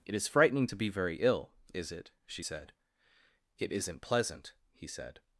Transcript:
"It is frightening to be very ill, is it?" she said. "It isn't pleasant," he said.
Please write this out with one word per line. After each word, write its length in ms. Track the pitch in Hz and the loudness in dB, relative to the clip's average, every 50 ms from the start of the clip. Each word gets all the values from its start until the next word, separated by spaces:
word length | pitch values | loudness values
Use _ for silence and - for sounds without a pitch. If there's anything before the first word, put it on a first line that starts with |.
| _ | _
"It 100 | - 101 | -2 -2
is 120 | 104 - | -2 -2
frightening 400 | - - 147 160 - 127 139 127 | 2 6 6 6 6 6 2 0
to 80 | 120 113 | 0 0
be 140 | 101 110 101 | -2 -2 -2
very 280 | 98 98 92 90 82 | 0 0 0 0 0
ill, 360 | - 107 127 113 78 - - _ - - - | 4 4 4 4 4 -2 -8 _ -20 -20 -8
is 180 | - 90 85 - | -6 -6 -6 -6
it?" 200 | 85 82 - - _ _ _ | -8 -10 -12 -16 _ _ _
she 180 | - - - | -14 -12 -10
said. 340 | 80 - 82 76 76 - _ _ _ _ _ _ _ _ _ _ _ _ _ _ _ _ _ | -8 -8 -8 -10 -10 -14 _ _ _ _ _ _ _ _ _ _ _ _ _ _ _ _ _
"It 140 | - 107 - | -6 -4 -2
isn't 280 | - 101 - 92 82 - | -2 -2 -2 -4 -8 -10
pleasant," 540 | - - 120 120 113 - 76 69 - - _ _ _ _ | -4 0 0 0 0 0 -6 -10 -16 -18 _ _ _ _
he 160 | _ _ 80 | _ _ -14
said. 320 | 73 - - 64 60 - - _ _ _ | -12 -10 -10 -12 -12 -14 -18 _ _ _